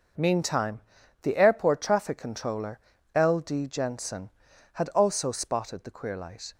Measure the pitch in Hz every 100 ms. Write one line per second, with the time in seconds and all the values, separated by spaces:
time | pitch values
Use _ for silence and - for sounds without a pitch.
0 | _ - 170 180 165 139 107 107 _ _
1 | _ _ 143 143 202 226 170 147 - 208
2 | - 139 127 107 123 110 107 113 _ _
3 | _ 151 160 170 151 143 139 139 127 123
4 | - 101 95 _ _ - _ - 170 -
5 | 202 - 135 117 - 120 104 110 - -
6 | 117 95 87 98 -